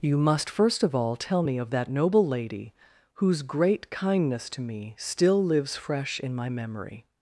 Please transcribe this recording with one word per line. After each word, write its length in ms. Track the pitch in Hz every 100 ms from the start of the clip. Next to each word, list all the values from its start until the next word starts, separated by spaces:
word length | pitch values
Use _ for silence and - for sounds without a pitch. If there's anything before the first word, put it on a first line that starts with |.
You 140 | 147 143
must 320 | 151 151 -
first 320 | - 220 -
of 140 | 185
all 200 | 131 117
tell 280 | 120 - 185
me 160 | 160 127
of 140 | 117
that 200 | 131 123
noble 340 | 135 170 214 170
lady, 480 | 127 113 101 107 _ _ _ _ -
whose 260 | 190 165
great 480 | 135 143 175 208 -
kindness 580 | - 190 196 151 120 -
to 120 | -
me 340 | 120 107 107 110
still 460 | - - 175 196
lives 320 | 185 156 139 -
fresh 460 | - 143 139 -
in 160 | 127 123
my 120 | 123
memory." 600 | 123 113 107 98 117 _ _